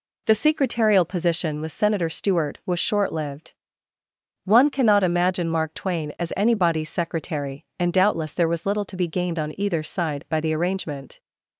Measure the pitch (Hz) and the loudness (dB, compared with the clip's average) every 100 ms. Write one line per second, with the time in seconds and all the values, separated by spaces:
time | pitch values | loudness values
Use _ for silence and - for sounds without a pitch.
0 | _ _ - 220 302 311 247 - 220 202 | _ _ 0 2 2 2 0 2 4 4
1 | 170 180 170 165 160 151 156 - 214 208 | 2 0 0 0 -2 -4 -6 0 0 2
2 | 165 - 202 180 147 - - 175 - 208 | -2 0 0 2 0 -4 -4 -2 0 0
3 | 202 160 147 143 - _ _ _ _ _ | 0 -2 -4 -6 -14 _ _ _ _ _
4 | _ _ _ _ - 220 285 277 226 202 | _ _ _ _ 2 4 4 2 4 4
5 | 185 175 180 180 165 165 160 - 196 170 | 2 2 0 0 -2 0 -2 -4 -4 -2
6 | 151 - 170 - 220 220 175 160 156 - | -4 -6 -4 0 2 2 2 0 -2 -4
7 | 170 165 - 151 143 139 _ - 175 180 | -2 -4 -4 -4 -4 -8 _ -2 0 2
8 | 202 170 156 - 165 165 196 208 202 175 | 2 0 -4 0 0 0 -2 -2 -4 -4
9 | 170 180 180 160 151 - 202 170 156 - | -2 0 -2 -2 -4 -4 -2 -2 -2 -4
10 | 165 147 - 156 156 156 180 190 - 139 | -2 -4 -4 -2 0 0 -2 -2 -4 -8
11 | 135 - _ _ _ | -10 -18 _ _ _